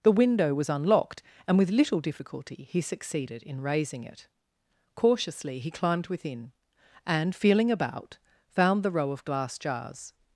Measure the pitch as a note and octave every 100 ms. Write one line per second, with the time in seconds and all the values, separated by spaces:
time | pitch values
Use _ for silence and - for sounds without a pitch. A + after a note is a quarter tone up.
0 | A3 G#3 B3 A#3 D#3 C#3+ D3 C#3+ D#3+ G#3+
1 | - - _ - - F#3 F#3 A3 D4 F3
2 | D3+ - C#3+ C3 - - C3+ F3 D3 -
3 | - D#3+ C3 A#2 - C3+ C#3 D3+ D3+ B2+
4 | A#2 - - _ _ _ _ _ _ -
5 | A#3 B3 - - D3 C3 C#3+ - F3 E3+
6 | E3+ F3+ D#3 A#2+ B2 _ _ _ _ -
7 | - D#3 E3+ F#3 G3+ G3+ A#3 G#3 D3 -
8 | - - _ _ _ - F#3 G3+ G3 E3+
9 | C#3 C#3 - C#3 C3 - D3+ B2 B2 -
10 | - _ _